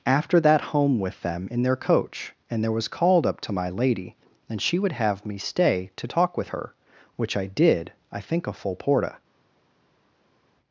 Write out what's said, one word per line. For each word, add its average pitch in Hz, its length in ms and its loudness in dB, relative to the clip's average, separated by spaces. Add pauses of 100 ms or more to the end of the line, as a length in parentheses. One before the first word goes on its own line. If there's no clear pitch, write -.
After 147 320 4
that 156 220 6 (120)
home 143 240 4
with 95 240 -4
them 87 300 -4
in 120 100 -2
their 127 140 2
coach, - 580 0 (160)
and 110 140 -2
there 113 80 0
was 110 160 -2
called 175 400 2
up 92 140 -2
to - 100 -8
my 90 180 -2
Lady, 95 460 -2 (340)
and 110 100 -4
she - 200 -2
would 196 140 -2
have 107 340 -2
me 101 100 -6
stay 98 580 0
to - 120 -8
talk 180 320 0
with 104 120 -4
her, - 240 -8 (440)
which 117 180 -4
I 98 120 -2
did 98 440 2 (180)
I 107 120 -8
think 165 260 -4
a 101 60 -6
full 95 220 -6
porta. 127 420 0 (1500)